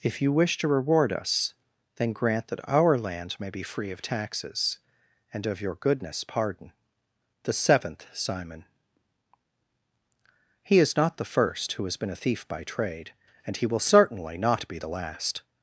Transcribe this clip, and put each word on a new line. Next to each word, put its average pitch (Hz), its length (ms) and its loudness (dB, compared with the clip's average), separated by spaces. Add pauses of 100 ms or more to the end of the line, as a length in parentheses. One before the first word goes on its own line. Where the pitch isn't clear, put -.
If - 180 -2
you 139 120 2
wish 165 280 2
to - 80 -2
reward 143 460 2
us - 400 -2 (440)
then 117 160 0
grant 113 340 0
that - 200 -8
our 151 300 4
land 92 400 -6
may 98 120 -8
be 95 120 -8
free 101 300 -6
of 90 100 -10
taxes, - 800 -6 (520)
and 104 140 -8
of 101 160 -4
your 95 140 -4
goodness 131 480 -2
pardon 104 480 -6 (720)
the 120 100 -2
seventh - 580 2
Simon. 85 540 -8 (2000)
He 196 160 6
is 151 160 4
not 160 220 2
the 104 80 -6
first - 480 0
who 110 100 -6
has 92 140 -4
been 101 140 -4
a 90 40 -6
thief - 320 -2
by 80 160 -6
trade 82 480 -6 (340)
and 104 120 -6
he 123 100 0
will 113 140 0
certainly 95 560 6
not 113 320 0
be 82 100 -10
the 80 80 -8
last." 82 540 -6 (220)